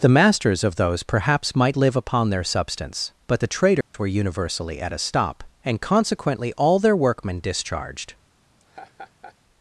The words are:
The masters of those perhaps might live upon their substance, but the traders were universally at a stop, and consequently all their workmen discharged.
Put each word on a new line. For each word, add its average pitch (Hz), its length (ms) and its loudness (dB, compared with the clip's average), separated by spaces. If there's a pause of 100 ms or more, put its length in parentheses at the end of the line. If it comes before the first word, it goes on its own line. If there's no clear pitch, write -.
The 139 80 6
masters 135 540 4
of 101 140 0
those 87 260 0
perhaps - 520 -2
might 131 220 2
live 135 220 2
upon 117 320 0
their 92 160 -2
substance, - 680 -4 (160)
but 123 140 0
the 117 80 -2
traders - 520 0
were 104 80 -2
universally 90 720 -4
at 85 140 -6
a 82 60 -8
stop, - 440 -2 (220)
and 117 160 -2
consequently 160 720 -2
all 165 260 4
their 214 160 4
workmen 113 460 0
discharged. - 720 -6 (1500)